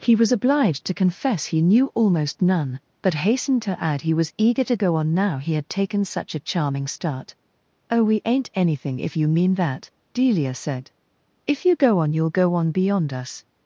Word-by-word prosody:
He 235 - +5
was 225 +1 +3
obliged 250 - +2
to 185 - -3
confess 190 - 0
he 160 - 0
knew 225 +11 +4
almost 175 -10 +1
none, 160 -8 +1 0.2
but 170 -6 +1
hastened 250 - +1
to 190 -5 -3
add 150 -4 -2
he 160 0 0
was 165 -1 -1
eager 235 +4 +2
to 250 -1 0
go 190 -6 +1
on 155 0 0
now 185 -4 +1
he 145 +5 -3
had 150 -1 -4
taken 200 +1 -1
such - - -6
a 155 - -4
charming 140 -3 -3
start. 135 -2 -6 0.6
"Oh 230 0 +4
we 215 0 +2
ain't 250 +3 0
anything 145 -8 -1
if - - -5
you 155 -1 +1
mean 175 +4 +3
that," 165 -8 -3 0.2
Delia 200 - +1
said. 130 -1 -6 0.6
"If 290 +4 -2
you 360 -1 +6
go 255 - +4
on 155 -2 +1
you'll 160 0 0
go 180 -1 +2
on 165 -2 +1
beyond 185 -4 0
us." 130 0 -9
180 Hz, 200 wpm, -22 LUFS, 155-220 Hz, 0.6 s, you